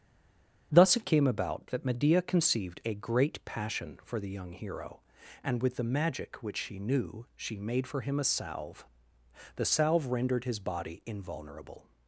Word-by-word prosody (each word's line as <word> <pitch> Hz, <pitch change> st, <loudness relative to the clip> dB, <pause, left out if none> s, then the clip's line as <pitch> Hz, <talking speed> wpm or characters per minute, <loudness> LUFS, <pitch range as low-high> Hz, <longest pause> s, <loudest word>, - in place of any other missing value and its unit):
Thus 180 Hz, +3 st, +11 dB
it 240 Hz, -, -2 dB
came 150 Hz, -7 st, +4 dB
about 90 Hz, -11 st, -2 dB
that 125 Hz, -, -4 dB
Medea 145 Hz, +8 st, +4 dB
conceived 160 Hz, -, +2 dB
a 110 Hz, -2 st, -2 dB
great 120 Hz, +8 st, 0 dB
passion 110 Hz, 0 st, -5 dB
for 115 Hz, -3 st, -4 dB
the 100 Hz, -, -7 dB
young 95 Hz, -3 st, -9 dB
hero, 90 Hz, -, -9 dB, 0.4 s
and 120 Hz, -2 st, -1 dB
with 130 Hz, -1 st, +1 dB
the 125 Hz, -, -2 dB
magic 145 Hz, +8 st, -2 dB
which 105 Hz, -5 st, -7 dB
she 100 Hz, -, -5 dB
knew 115 Hz, +1 st, -2 dB
she 110 Hz, -, -6 dB
made 120 Hz, +6 st, -2 dB
for 135 Hz, +1 st, -4 dB
him 140 Hz, +2 st, -2 dB
a -, -, 0 dB
salve. -, -, -2 dB, 0.7 s
The -, -, -2 dB
salve 155 Hz, -1 st, +4 dB
rendered 125 Hz, 0 st, 0 dB
his 120 Hz, -4 st, -2 dB
body 85 Hz, -3 st, -6 dB
invulnerable. 80 Hz, -8 st, -11 dB
120 Hz, 165 wpm, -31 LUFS, 100-140 Hz, 0.7 s, Thus